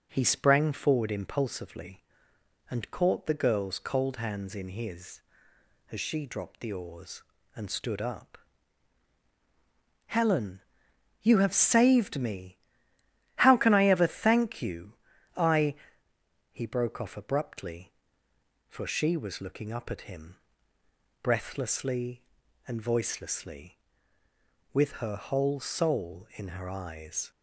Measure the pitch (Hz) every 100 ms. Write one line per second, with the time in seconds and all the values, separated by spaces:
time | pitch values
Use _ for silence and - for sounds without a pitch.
0 | _ - 123 - 139 139 156 139 147 127
1 | 110 101 98 - 135 - 101 - 90 95
2 | _ _ _ _ _ _ _ 123 - -
3 | 180 196 - 147 127 107 98 - - 135
4 | 135 123 113 101 98 101 92 98 113 87
5 | 87 - _ _ _ _ _ _ _ 104
6 | - 156 139 110 87 _ 117 95 87 85
7 | 90 - _ _ _ - 101 - 123 104
8 | 120 107 - - _ _ _ _ _ _
9 | _ _ _ _ _ _ _ _ _ _
10 | _ 226 226 160 101 95 _ _ _ _
11 | _ _ 220 214 196 - - 233 247 254
12 | 208 143 120 98 92 _ _ _ _ _
13 | _ _ _ - 262 254 233 202 196 175
14 | 175 - 220 233 233 - 113 85 92 _
15 | _ _ _ - 165 156 147 143 - _
16 | _ _ _ _ _ - 117 123 120 -
17 | 104 - - 139 - - 92 85 90 _
18 | _ _ _ _ _ _ _ - 101 -
19 | 156 170 107 - 92 - 107 120 - 104
20 | - 87 82 92 _ _ _ _ _ _
21 | _ _ 123 113 - - 123 - 131 127
22 | 123 123 _ _ _ _ - 117 110 117
23 | 113 - 82 - 90 73 80 _ _ _
24 | _ _ _ _ _ _ _ 135 147 -
25 | 110 101 - 139 139 143 - - 165 127
26 | 85 85 104 - 95 90 92 95 90 80
27 | 78 - - _